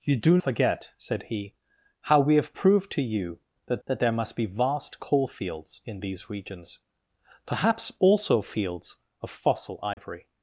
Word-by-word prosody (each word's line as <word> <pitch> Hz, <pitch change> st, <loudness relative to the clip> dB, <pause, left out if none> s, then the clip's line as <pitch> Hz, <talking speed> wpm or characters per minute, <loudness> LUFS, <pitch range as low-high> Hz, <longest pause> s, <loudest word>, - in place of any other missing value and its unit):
"You 145 Hz, -, +3 dB
do 160 Hz, +9 st, +6 dB
forget," 135 Hz, -9 st, 0 dB
said -, -, -4 dB
he, 100 Hz, -2 st, -7 dB, 0.5 s
"how 150 Hz, -1 st, +6 dB
we 150 Hz, +2 st, +5 dB
have 150 Hz, -, +2 dB
proved 195 Hz, 0 st, +4 dB
to 145 Hz, -, 0 dB
you 100 Hz, -8 st, -3 dB, 0.3 s
that -, -, -2 dB
that -, -, -3 dB
there 120 Hz, -2 st, +3 dB
must 115 Hz, -1 st, -3 dB
be 115 Hz, -, 0 dB
vast 125 Hz, +8 st, -2 dB
coal 140 Hz, -2 st, +2 dB
fields 80 Hz, -8 st, -8 dB
in 105 Hz, -5 st, -9 dB
these 95 Hz, 0 st, -7 dB
regions, 95 Hz, -4 st, -7 dB, 0.7 s
perhaps 225 Hz, +2 st, +1 dB
also 195 Hz, -, +5 dB
fields 95 Hz, -4 st, -5 dB, 0.2 s
of -, -, -8 dB
fossil -, -, -1 dB
ivory. -, -, -7 dB
115 Hz, 160 wpm, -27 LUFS, 100-150 Hz, 0.7 s, do